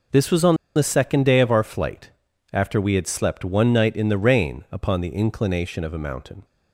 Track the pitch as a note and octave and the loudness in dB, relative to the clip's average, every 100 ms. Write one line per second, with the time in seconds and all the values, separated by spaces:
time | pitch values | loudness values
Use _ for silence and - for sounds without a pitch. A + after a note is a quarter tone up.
0 | _ C3+ - F3 F3 D#3+ _ D#3 C#3 D3 | _ 0 2 2 2 2 _ -2 0 0
1 | B2+ C#3+ C3+ C3 A#2+ A2+ G#2+ - C#2+ G#1 | 0 0 4 4 4 2 0 -4 -6 -6
2 | - _ _ _ _ - G2 A2 G2 F#2+ | -20 _ _ _ _ -4 0 0 2 0
3 | E2+ - G2 - F#2 G2 A#2+ A#2+ A2 - | -2 -4 -4 -4 -2 2 2 4 2 0
4 | G#2+ G2+ A2 C3 D2 B1+ - F#2 - F2+ | -2 2 2 2 0 -6 -14 -8 -4 -2
5 | F2 D#2 A2 - G#2 F2+ F2 - D#2+ D#2+ | -2 -2 -4 -2 -4 -2 -4 -6 -8 -6
6 | D2+ C2 - G2 - _ _ | -8 -10 -14 -20 -20 _ _